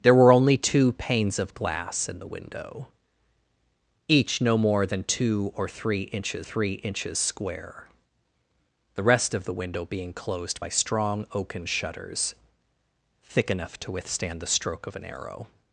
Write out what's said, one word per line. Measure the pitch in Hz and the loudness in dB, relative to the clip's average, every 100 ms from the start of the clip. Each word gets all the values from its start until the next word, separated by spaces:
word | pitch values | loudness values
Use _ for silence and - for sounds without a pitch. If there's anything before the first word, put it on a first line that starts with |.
There | 123 | 10
were | 127 127 | 10 10
only | 127 135 135 | 10 8 4
two | - 143 131 | 4 4 4
panes | - - 120 101 95 | 2 -2 0 0 -2
of | 92 | -6
glass | - 101 80 87 - - | -4 -4 -4 -6 -6 -6
in | 87 | -8
the | - | -12
window, | 90 - - - - 131 _ _ _ _ _ _ _ _ _ _ _ - | -12 -12 -14 -12 -14 -16 _ _ _ _ _ _ _ _ _ _ _ 2
each | 151 117 - | 4 4 0
no | 120 113 | 2 4
more | 110 104 | 4 2
than | 98 95 | 0 -2
two | - - 120 104 101 | -4 -2 0 0 -2
or | - 95 | -4 -6
three | - 113 101 | -4 -4 -4
inches | 98 104 - 90 | -4 -6 -6 -8
three | - 113 101 | -6 -2 -2
inches | 95 107 98 - 82 | -2 -6 -6 -6 -4
square, | - - 98 85 90 - - _ _ _ _ _ _ _ _ _ _ - | -4 -4 -8 -8 -12 -18 -20 _ _ _ _ _ _ _ _ _ _ 0
the | |
rest | 101 123 - | 4 4 2
of | 104 | -4
the | 87 | -4
window | 95 90 87 85 | -6 -4 -6 -6
being | 98 90 | -8 -8
closed | 87 - 90 87 - | -10 -6 -6 -6 -8
by | 87 | -4
strong | - - 110 104 104 104 | -4 -2 0 0 -2 -4
oaken | 101 95 98 | -6 -6 -8
shutters, | 90 - - - 92 - - - _ _ _ _ _ _ _ _ | -6 -6 -6 -10 -10 -6 -6 -6 _ _ _ _ _ _ _ _
thick | _ - 110 | _ -2 0
enough | 92 82 - | -2 -4 -12
to | - | -8
withstand | 92 - - 90 85 | -8 -6 -6 -6 -6
the | 85 | -4
stroke | - - 82 | -2 -2 -8
of | - | -10
an | - | -12
arrow. | 90 67 - - - _ _ | -12 -12 -12 -12 -16 _ _